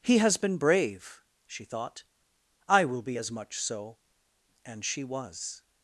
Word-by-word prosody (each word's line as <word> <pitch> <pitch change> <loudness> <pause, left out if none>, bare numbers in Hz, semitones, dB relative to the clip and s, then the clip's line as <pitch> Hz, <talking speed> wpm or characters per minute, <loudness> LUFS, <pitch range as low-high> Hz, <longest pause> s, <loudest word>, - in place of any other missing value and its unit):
"He 245 -1 +6
has 220 -4 +6
been 195 -3 0
brave," 145 - +2 0.2
she - - -11
thought; - - -8 0.6
"I 195 -1 +8
will 125 -4 -4
be 125 0 -5
as 115 -1 -4
much 110 -2 -8
so" 110 +2 -5 0.7
and 110 -3 -12
she 145 -2 -2
was. 130 -10 -8
130 Hz, 155 wpm, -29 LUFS, 110-185 Hz, 0.7 s, I